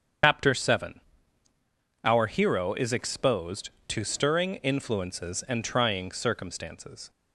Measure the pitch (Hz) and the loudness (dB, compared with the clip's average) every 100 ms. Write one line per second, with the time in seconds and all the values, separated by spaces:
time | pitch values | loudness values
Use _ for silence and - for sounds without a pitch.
0 | _ _ 147 - 139 127 - 110 85 - | _ _ 4 4 2 2 2 0 0 -14
1 | _ _ _ _ _ _ _ _ _ _ | _ _ _ _ _ _ _ _ _ _
2 | 110 117 110 - 202 104 90 107 120 120 | 4 4 4 2 2 2 0 -2 0 -2
3 | - - 135 104 85 98 - _ - - | -2 2 2 2 -2 -8 -10 _ -8 -6
4 | 101 - 143 165 185 185 135 135 - 104 | -4 0 2 2 -2 -2 -2 -2 0 -2
5 | 90 - 87 92 - 117 110 131 117 95 | -2 -6 -6 -6 -4 -4 0 2 2 0
6 | 92 - 120 104 92 - 82 80 - - | -6 -2 -2 -2 -6 -10 -12 -12 -16 -16
7 | - _ _ | -20 _ _